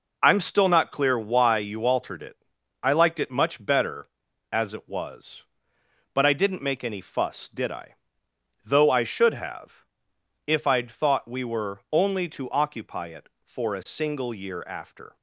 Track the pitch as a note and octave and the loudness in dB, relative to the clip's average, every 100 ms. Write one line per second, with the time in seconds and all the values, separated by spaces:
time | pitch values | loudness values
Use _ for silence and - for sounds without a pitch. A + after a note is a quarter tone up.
0 | _ _ C#3 G3 - - F#3+ E3+ - - | _ _ 4 4 2 2 4 4 2 0
1 | C3+ B2 G#2+ A#2+ A#2+ A2 G#2+ G#2+ A#2 B2+ | 0 0 0 2 4 2 -2 -2 0 0
2 | - E2+ C#2 _ _ _ _ _ C3 D3+ | -2 -12 -12 _ _ _ _ _ 0 4
3 | E3+ D#3+ C3+ C3 E3 - G#2 C#3 G2 C#2+ | 4 2 -4 0 0 -2 0 2 2 -6
4 | - _ _ _ _ A2 G#2+ G#2 _ F#2+ | -16 _ _ _ _ -4 -4 -6 _ -8
5 | D#2 B1 - - _ _ _ _ _ _ | -6 -12 -18 -20 _ _ _ _ _ _
6 | _ - C#3+ C#3 G3 F#3 C#3 C3+ A#2+ G2+ | _ 0 2 2 0 -2 -6 -4 -6 -8
7 | - - F2+ - - A#2+ B2 B1+ G1+ _ | -6 -2 -2 -4 -14 -6 -6 -6 -14 _
8 | _ _ _ _ _ _ G#2+ C#3+ D3+ B2+ | _ _ _ _ _ _ 2 6 6 4
9 | A#2 - A#3 B2+ E2 G#1+ - - _ _ | 0 2 2 2 -8 -10 -16 -20 _ _
10 | _ _ _ _ - D#3 D3 B2+ B2 - | _ _ _ _ -2 0 2 0 -2 -2
11 | D3 C3+ - B2+ B2 A#2 G#2 G2+ _ D#3 | 0 0 -2 -8 -4 -4 -4 -8 _ 0
12 | G3+ F#3+ F3 - B2+ C#3 D3 A#2 - F#2+ | 2 0 -4 -6 -4 -2 -2 -4 -10 -8
13 | F2 D#2+ _ _ _ - A2+ G2 - - | -8 -12 _ _ _ -4 -2 -2 -6 -4
14 | D3+ D3 B2 G#2+ G2 F2+ E2 F2+ - - | -4 -2 -6 -6 -8 -8 -8 -12 -12 -20
15 | G1+ _ | -20 _